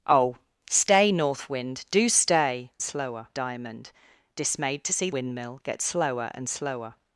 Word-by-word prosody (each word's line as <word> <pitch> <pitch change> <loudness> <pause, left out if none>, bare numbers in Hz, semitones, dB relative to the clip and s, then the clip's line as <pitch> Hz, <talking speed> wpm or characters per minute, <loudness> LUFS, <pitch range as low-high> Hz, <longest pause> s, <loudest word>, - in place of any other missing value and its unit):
"Oh! 125 -2 +4 0.3
stay, 200 0 +6
North 145 -7 -1
Wind, 130 -1 -7
do 205 +5 +4
stay!" 140 - +4
slower 120 -5 -6
Diamond, 120 -3 -8 0.4
dismayed 145 -1 -2
to 185 - +1
see 185 -1 0
windmill 125 -1 -7
get - - -6
slower 130 -9 -1
and 125 0 -8
slower. 125 -6 -6
130 Hz, 135 wpm, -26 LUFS, 125-155 Hz, 0.4 s, stay